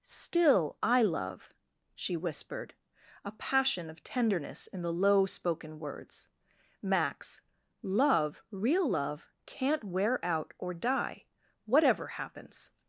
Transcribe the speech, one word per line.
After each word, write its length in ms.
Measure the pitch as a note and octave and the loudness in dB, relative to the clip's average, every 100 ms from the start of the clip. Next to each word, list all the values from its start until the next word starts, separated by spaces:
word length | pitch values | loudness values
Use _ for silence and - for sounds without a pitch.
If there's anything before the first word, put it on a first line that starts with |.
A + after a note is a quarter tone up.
"Still 720 | - - - E4+ E4+ A3 D3+ - | -4 -4 0 4 6 6 2 -2
I 200 | G#3 B3 | 2 4
love," 520 | G#3+ D3 F#2+ - - _ _ _ _ | 4 2 -4 -8 -16 _ _ _ _
she 240 | - - E3+ | -8 -4 -2
whispered, 560 | E3+ D3 - C3 A2+ - _ _ - - | -2 -4 -4 -8 -8 -14 _ _ -20 -12
a 80 | - | -12
passion 580 | A3 - C4+ B3+ - D#3+ | -10 -2 0 0 -4 -8
of 140 | D#3+ | -12
tenderness 680 | - B3+ A3+ F#3 C#3 - - | -6 0 2 2 -2 -8 -8
in 140 | F3+ | -4
the 120 | E3+ | -2
low 320 | E3+ G3 G3+ F#3+ | 2 4 6 4
spoken 520 | - F3 E3 D#3 D#3 | 0 -2 -2 -6 -8
words. 480 | D3 - - - - _ _ _ _ _ | -8 -8 -12 -14 -16 _ _ _ _ _
"Max, 600 | F#3+ F#3 D3 - - - _ _ _ _ | 0 0 0 -4 -8 -8 _ _ _ _
love 600 | F#3+ G3 C#4+ F3 D3+ - _ | -2 2 4 4 2 -4 _
real 380 | F#3+ A3 F4+ D#4 | -2 0 2 2
love 400 | E3 C#3+ D3 - _ - | 0 0 -6 -12 _ -20
can't 380 | - C4 D4+ | -4 0 0
wear 400 | G#3 F3+ G#3 B3+ | -2 0 0 0
out 300 | F3+ D#3+ - - | 0 -2 -4 -6
or 160 | F3+ | -6
die, 520 | E3+ A#3 C4 - - _ _ _ _ - | -2 0 0 -2 -8 _ _ _ _ 2
whatever 420 | C4 D#4 F3+ - | 4 4 2 -4
happens. 640 | - C#3 - - - - _ | -8 -8 -10 -14 -14 -16 _